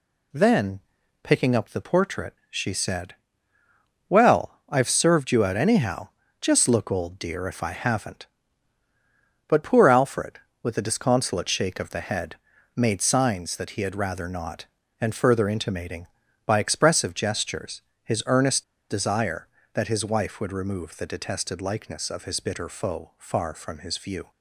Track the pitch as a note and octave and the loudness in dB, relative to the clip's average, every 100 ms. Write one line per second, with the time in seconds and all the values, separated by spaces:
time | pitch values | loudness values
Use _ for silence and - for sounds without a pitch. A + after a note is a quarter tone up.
0 | _ _ _ C#3 G#3+ G#3 G2 G2+ _ _ | _ _ _ 2 4 6 2 -6 _ _
1 | _ _ - D3 C3 A#2+ - G#2 - F3 | _ _ 0 2 4 2 0 -8 0 2
2 | G3 - F2 _ _ - - F#2 - F2+ | 2 -4 -10 _ _ -8 -6 -4 -4 -4
3 | F2+ - _ _ _ _ _ _ _ _ | -6 -18 _ _ _ _ _ _ _ _
4 | _ F#3 A#3 A2+ - _ _ C#3 A#2+ - | _ 6 8 6 0 _ _ -2 0 2
5 | E3 E3+ C3 A#2+ F#2+ F#2+ E3+ A#3 G#2+ E2+ | 4 4 4 2 2 2 4 4 2 -4
6 | - _ _ _ - D4 - A#2 - F#2+ | -12 _ _ _ 0 2 4 2 2 -4
7 | E2+ F#2+ E2+ E2 F#2 - E2 - B2 A2+ | -4 -8 -8 -6 -8 -6 -8 -2 -2 -2
8 | - - - _ _ _ _ _ _ _ | -6 -18 -20 _ _ _ _ _ _ _
9 | _ _ _ _ _ D3+ - B3 E3+ B2 | _ _ _ _ _ 0 4 6 8 6
10 | C3+ - - - _ _ B2 A2+ G#2+ - | 4 -4 -10 -14 _ _ -4 -4 -4 -2
11 | C3+ B2 - F2+ E2+ - G2 - F2 E2+ | 2 2 2 -4 -4 -4 -4 -4 -8 -8
12 | - F#2+ E2 - _ _ _ - A#2+ G2 | -6 -6 -6 -14 _ _ _ -2 0 0
13 | - C3+ C3 F#2+ E2+ - - - G2 G2 | 0 2 2 -2 -8 -10 -8 -6 -6 -4
14 | F#2+ F2+ F2 F2+ E2 - - _ _ _ | -4 -4 -6 -6 -8 -10 -18 _ _ _
15 | A#2 - C3 A#2 G2+ G#2+ - F2+ F2 F2 | -6 2 4 4 2 -2 -4 -6 -6 -10
16 | F2 _ _ _ - G#2+ G#2 - D3+ D#3+ | -12 _ _ _ 0 0 2 4 4 4
17 | G2 - G#2 G#2+ - - - - _ _ | -2 -2 -2 -2 -6 -8 -10 -16 _ _
18 | - A2+ B2+ B2+ C3+ - _ _ _ G#2 | -4 -4 2 2 4 0 _ _ _ -4
19 | G#2 G#2 G#2 E2 - _ _ - G#2+ A2 | 0 0 -2 -6 -12 _ _ -6 -2 -2
20 | G#2 A2 F#2 - G2 F#2+ F#2+ G2 D#2+ - | -2 -2 -2 -6 -6 -4 -4 -6 -8 -10
21 | E2 F2+ - F#2+ - F2 F#2+ G#2+ - D#2 | -8 -8 -8 -8 -6 -6 -6 -6 -8 -10
22 | - F2+ - - - F2+ E2+ - G#2+ E2 | -10 -10 -8 -6 -6 -8 -10 -6 -6 -6
23 | D#2+ _ - G#2+ E2 D#2 - D#2 F2 - | -10 _ -6 -4 -4 -8 -12 -12 -10 -10
24 | - F#2 - _ | -8 -8 -10 _